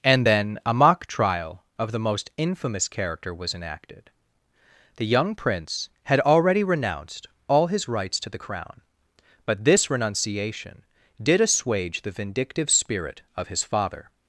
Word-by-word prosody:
And 130 -2 +6
then 105 -1 +3
a 115 - +1
mock 150 +8 +6
trial 85 +2 -2
of 115 -1 -4
the 120 - -4
most 110 -2 -3
infamous 155 - -2
character 90 -1 -6
was 85 0 -5
enacted. 85 -3 -13 0.9
The - - -3
young 125 - +2
Prince 85 - -4
had 135 -1 +3
already 165 +8 +5
renounced 175 -7 -3 0.2
all 150 +4 +4
his 205 +1 -2
rights 110 -6 -2
to - - -8
the - - -11
crown; - - -11 0.6
but 110 -1 -3
this 200 +1 +6
renunciation 105 -3 -3 0.4
did 170 - +4
assuage 100 - +1
the 105 - -7
vindictive 130 - -5
spirit - - +2 0.2
of - - -6
his - - 0
father. - - -4
115 Hz, 145 wpm, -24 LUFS, 100-150 Hz, 0.9 s, And